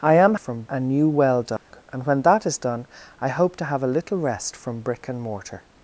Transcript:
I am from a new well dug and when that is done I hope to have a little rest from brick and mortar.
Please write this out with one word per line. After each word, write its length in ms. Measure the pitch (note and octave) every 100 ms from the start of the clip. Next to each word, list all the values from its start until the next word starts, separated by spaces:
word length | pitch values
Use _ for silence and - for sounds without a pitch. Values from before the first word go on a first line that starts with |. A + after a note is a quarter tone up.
I 120 | D3+
am 180 | E3 G3
from 280 | G#3+ - A#2 A2+
a 100 | C3+
new 300 | C3 C#3 D#3
well 340 | D3 C3+ B2+
dug 360 | A2+ A2+ _ - -
and 100 | C3
when 180 | B2+ C#3
that 220 | D#3+ G#3+ F#3
is 120 | -
done 280 | B2+ A#2+ B2+ - - -
I 80 | C3
hope 260 | C3+ F3+ -
to 80 |
have 180 | D3+ C#3
a 60 | C3
little 300 | C#3 - F#3+
rest 360 | D3 G#2 -
from 280 | - - A#2
brick 260 | A2+ A#2 -
and 140 | B2
mortar. 400 | A#2 G2+ - G2 _ _